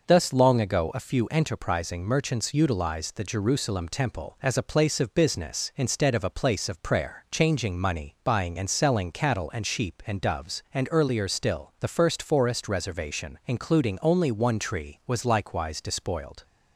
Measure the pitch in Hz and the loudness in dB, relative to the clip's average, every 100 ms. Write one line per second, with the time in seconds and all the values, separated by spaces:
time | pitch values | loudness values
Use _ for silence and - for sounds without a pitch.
0 | - 175 - 131 127 120 101 95 80 - | 6 6 6 6 6 6 2 2 0 -4
1 | - 131 110 156 156 110 - 85 85 87 | -2 0 0 0 0 -2 -2 -2 -2 -6
2 | 95 139 - 120 - 143 156 98 82 80 | 0 0 0 -4 -2 2 2 2 -2 -4
3 | - - 98 113 101 139 - 95 85 - | -8 -8 -4 0 0 0 0 -4 -4 -2
4 | 127 - 78 - 135 127 - 156 156 - | -4 -4 -12 -4 -2 -2 0 2 2 0
5 | 139 - 156 - 78 - - - 123 - | 0 2 2 0 -6 -6 -8 -4 -2 2
6 | 147 117 92 - 135 101 - 107 - 107 | 2 2 -2 -2 0 0 -4 -8 -2 0
7 | 69 - _ - 160 147 113 87 95 82 | -2 -10 _ 0 2 2 0 0 0 -2
8 | 71 _ - 110 90 85 95 - 147 117 | -6 _ 0 0 0 -4 -4 2 2 2
9 | 90 - 151 104 78 117 101 - 95 - | 0 -2 0 0 -4 -6 -4 -2 -4 -6
10 | - 101 107 73 71 - _ 135 131 165 | -8 -2 0 -2 -6 -12 _ -4 0 2
11 | 143 117 95 - 117 78 - _ 113 - | 2 2 0 0 0 -2 -6 _ -4 2
12 | 170 - - 147 120 123 - 95 95 85 | 2 2 0 2 2 0 -2 -2 -2 -6
13 | 73 - 76 69 - 120 - 160 123 95 | -6 -6 -8 -10 -6 -6 2 2 2 0
14 | 156 180 156 104 120 110 - 90 73 - | 2 2 2 2 0 0 -2 -6 -6 -14
15 | - 123 123 113 - 90 80 80 92 - | -4 -2 2 2 0 -4 -4 -6 -8 -6
16 | - 82 67 - _ _ _ | -4 -6 -6 -16 _ _ _